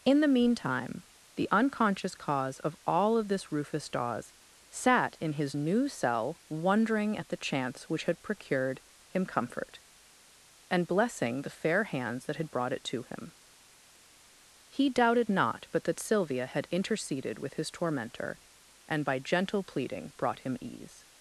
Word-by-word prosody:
In 270 +2 +7
the 305 - +6
meantime, 240 -3 +3 0.3
the - - 0
unconscious 215 -8 +3
cause 135 -2 -2
of 160 0 -3
all 210 +7 +5
of 225 -2 +1
this 195 -4 -2
Rufus 150 0 -3
Dawes 120 -1 -4 0.4
sat 250 -2 +4
in 160 -2 -2
his 145 -1 -3
new 175 - +2
cell, 120 - -1
wondering 210 +6 +2
at - - -8
the 175 - -4
chance 130 -6 -3
which 160 -1 -1
had 170 -1 -1
procured 140 -11 -2 0.3
him 185 0 -1
comfort, 120 -8 -4 0.9
and 180 -1 +3
blessing 175 - +1
the - - -8
fair 175 +7 +2
hands 125 - -5
that 150 - -3
had 160 0 -5
brought 125 +1 -1
it - - -5
to - - -4
him. - - -13 1.4
He 280 0 +2
doubted 240 -2 +5
not 195 -3 +2
but 165 - 0
that 170 0 0
Sylvia 160 - +1
had 140 +2 -3
interceded 175 - -2
with 140 - -8
his 155 -1 -3
tormentor, 145 -10 -4 0.5
and 155 -1 0
by 140 -2 +1
gentle 180 +8 +1
pleading - - -6
brought - - -1
him - - -4
ease. - - -14
170 Hz, 155 wpm, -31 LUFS, 140-215 Hz, 1.4 s, In